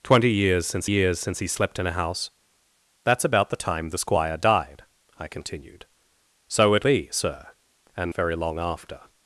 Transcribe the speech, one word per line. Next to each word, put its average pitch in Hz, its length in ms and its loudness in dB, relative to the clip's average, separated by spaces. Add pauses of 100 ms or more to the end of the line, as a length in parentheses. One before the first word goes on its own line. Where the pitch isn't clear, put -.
"Twenty 123 280 4
years 95 360 2
since 95 200 -6
years 95 360 0
since 95 200 -6
he 95 80 -6
slept - 320 -4
in 92 80 -2
a 87 60 -2
house? 87 380 -6 (760)
That's 123 200 2
about 113 240 2
the - 80 -6
time 80 320 -4
the 87 80 -6
Squire 80 400 -2
died," 78 460 0 (360)
I 78 80 -12
continued. - 580 -14 (640)
"So 104 280 4
it 104 100 0
be, 131 320 2
sir; 69 360 -6 (480)
and 87 180 -4
very 85 220 -2
long 82 240 -4
after." 85 420 -6 (240)